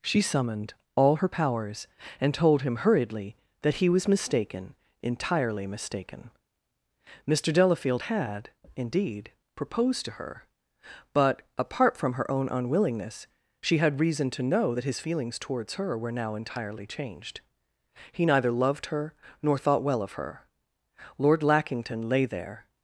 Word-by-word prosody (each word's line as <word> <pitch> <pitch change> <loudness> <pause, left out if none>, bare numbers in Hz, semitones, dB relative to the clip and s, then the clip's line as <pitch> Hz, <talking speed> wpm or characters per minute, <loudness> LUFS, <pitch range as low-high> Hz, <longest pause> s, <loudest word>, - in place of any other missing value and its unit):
She 210 - +3
summoned 115 - -1 0.2
all 140 +3 +7
her 185 +4 +1
powers 115 -11 -2 0.3
and 140 +2 +3
told 150 -2 +5
him 125 -4 -1
hurriedly 110 - +2 0.3
that 150 0 +2
he 180 - +3
was 185 +3 +3
mistaken 105 - 0 0.3
entirely 120 - -1
mistaken. 100 -1 -9 1.0
Mister 155 +2 +2
Delafield 170 -8 +4
had, 120 - -4 0.3
indeed, 120 - -3 0.2
proposed 245 +2 -1
to - - -9
her, - - -12 0.7
but, - - +4 0.2
apart 255 -2 +3
from 130 -5 -1
her 130 - -3
own 135 -1 0
unwillingness, 125 - -1 0.3
she 165 - +3
had 155 -2 +2
reason 155 -5 +1
to 125 - -6
know 125 -1 +2
that 125 +2 -3
his 135 - -3
feelings 155 -8 -4
towards 125 -6 -5
her 195 - -3
were 120 0 -5
now 110 -3 -4
entirely 110 -2 -8
changed. - - -9 0.7
He 170 - 0
neither 135 -6 +4
loved 130 +4 +1
her 150 0 -5 0.3
nor 145 -2 +3
thought 145 0 +3
well 135 -5 +1
of 95 - -6
her. - - -10 0.7
Lord 150 +3 +5
Lackington 130 -7 +1
lay 130 0 +4
there 125 - -8
135 Hz, 145 wpm, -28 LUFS, 115-155 Hz, 1.0 s, all